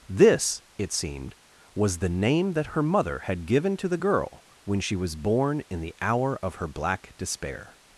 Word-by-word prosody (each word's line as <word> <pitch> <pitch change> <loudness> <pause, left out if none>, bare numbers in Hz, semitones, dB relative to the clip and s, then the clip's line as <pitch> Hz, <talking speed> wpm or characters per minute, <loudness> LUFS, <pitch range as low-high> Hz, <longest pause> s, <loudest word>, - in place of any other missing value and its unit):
This, - - +6 0.2
it - - -4
seemed, 70 -2 -4 0.4
was 100 -3 +1
the 95 - 0
name 140 - +2
that 155 -2 -1
her 155 - -1
mother 190 +7 +1
had 90 -3 -5
given 180 - +2
to 190 - -2
the 180 -1 0
girl 195 +3 0 0.2
when 100 0 -1
she 105 +2 -1
was 90 -3 -3
born 130 - +1
in 90 -3 -6
the 80 +1 -9
hour 125 +4 +1
of 95 - -4
her 85 - -6
black 75 - -4
despair. - - -7
110 Hz, 190 wpm, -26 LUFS, -, 0.4 s, This